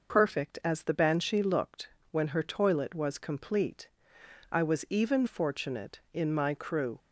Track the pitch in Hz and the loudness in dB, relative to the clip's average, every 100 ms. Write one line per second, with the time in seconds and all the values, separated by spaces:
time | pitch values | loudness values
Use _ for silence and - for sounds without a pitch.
0 | _ - 311 - 143 - 170 160 - 156 | _ 4 4 2 -6 -4 -2 -2 -2 2
1 | 156 165 - 208 196 165 - - - - | 4 4 0 0 2 0 -2 -10 -16 -16
2 | _ 156 156 160 156 - 202 160 131 165 | _ -2 0 -2 -4 0 2 2 -2 -2
3 | 147 - - 147 - 208 165 - - _ | -4 -4 -8 -8 -2 0 0 -4 -20 _
4 | _ - - - - 165 160 156 - 202 | _ -20 -20 -20 -4 0 2 0 0 0
5 | 226 269 247 - 156 135 - 120 98 - | 2 2 0 0 -2 -2 -6 -6 -8 -14
6 | _ - 156 151 143 147 - 160 127 - | _ -4 0 2 0 -2 -4 -2 -2 -6
7 | _ | _